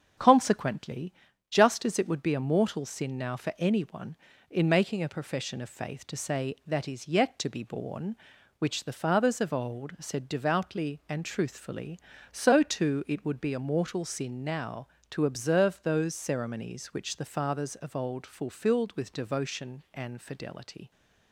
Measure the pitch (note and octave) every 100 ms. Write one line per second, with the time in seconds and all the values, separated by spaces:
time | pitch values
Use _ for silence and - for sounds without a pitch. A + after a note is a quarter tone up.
0 | _ _ - C4 - G#3 C3+ - - C3
1 | F3 _ _ _ _ - A3+ - A#3 -
2 | F3+ D#3+ E3 C#3+ C3+ E3 G#3+ - C#3 -
3 | C3+ C3 B2 B2 - - F3 A3 C#3+ -
4 | - D#3+ - _ _ F#3 D#3+ E3+ G3 G3+
5 | D#3 - - C3+ - C3+ A#2+ - - C#3
6 | - C#3+ - C#3 C3 - - D3+ C#3 B2+
7 | - F3 C4 - C3+ A#2+ A2+ A#2+ A#2+ -
8 | F#3 A#3 - - _ _ D3+ - - -
9 | E3 F#3+ B3 - G3 C#3 B2 A#2+ C#3+ F3+
10 | - C#3+ C3 C#3+ D3 F3 F#3 G3 D3+ D3
11 | - D3+ E3 - D3+ - - A2+ C3 E3+
12 | - - - - - C#4 D4 - D#3 C#3
13 | - D3 D3+ C#3 D3+ C3 C#3 D#3 F3 F3+
14 | E3+ - C3 B2 C#3 D#3+ A2+ A#2 B2+ _
15 | _ - D3 B2+ B2+ E3+ G3 - D#3+ D#3
16 | E3 - - C3 A#2 A2+ A#2 A#2+ - -
17 | - - D3 - C#3+ C#3+ C#3+ - D3 C#3
18 | B2+ B2+ - - C3 - G#3+ A#3+ A3+ -
19 | B2+ - A2+ C#3 C3+ - B2+ C3 _ -
20 | B2 A#2+ - B2+ A#2 - - - C3 _
21 | _ _ _